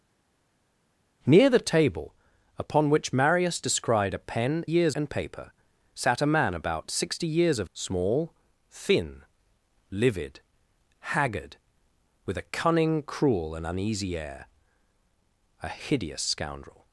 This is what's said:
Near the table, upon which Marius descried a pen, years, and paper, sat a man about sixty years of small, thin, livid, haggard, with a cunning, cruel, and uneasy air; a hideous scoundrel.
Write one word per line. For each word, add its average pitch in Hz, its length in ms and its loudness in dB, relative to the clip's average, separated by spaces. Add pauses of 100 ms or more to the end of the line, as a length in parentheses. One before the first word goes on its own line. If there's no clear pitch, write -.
(1200)
Near 208 260 8
the 240 100 4
table, 95 560 0 (420)
upon 151 320 2
which 151 240 2
Marius 165 460 2
descried 107 520 0
a 90 60 -6
pen, 139 480 -2
years, 160 320 0
and 151 120 -4
paper, 73 440 -8 (420)
sat - 280 0
a 147 40 2
man 143 300 2
about 82 340 -4
sixty - 380 -4
years 160 320 2
of 90 120 -6
small, 101 640 -2 (380)
thin, 78 500 -2 (680)
livid, 95 480 -2 (580)
haggard, 104 600 -4 (680)
with 98 100 -4
a - 140 -10
cunning, 160 540 2
cruel, 87 500 0
and 82 100 -6
uneasy 95 540 -4
air; 69 300 -10 (1120)
a 80 60 -8
hideous 85 560 -4
scoundrel. - 580 -6 (100)